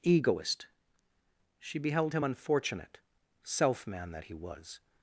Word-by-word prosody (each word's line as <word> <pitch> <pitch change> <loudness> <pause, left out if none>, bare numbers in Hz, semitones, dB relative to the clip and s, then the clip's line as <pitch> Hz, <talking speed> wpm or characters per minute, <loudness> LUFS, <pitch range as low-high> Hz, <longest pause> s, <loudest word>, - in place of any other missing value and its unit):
Egoist! 175 -2 +4 0.9
She - - -6
beheld 155 +1 +1
him 155 -2 +2
unfortunate, 140 +1 -1 0.4
self 130 - +2
man 90 -5 -8
that 80 0 -10
he - - -14
was! 85 +2 -11
140 Hz, 120 wpm, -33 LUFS, -, 0.9 s, Egoist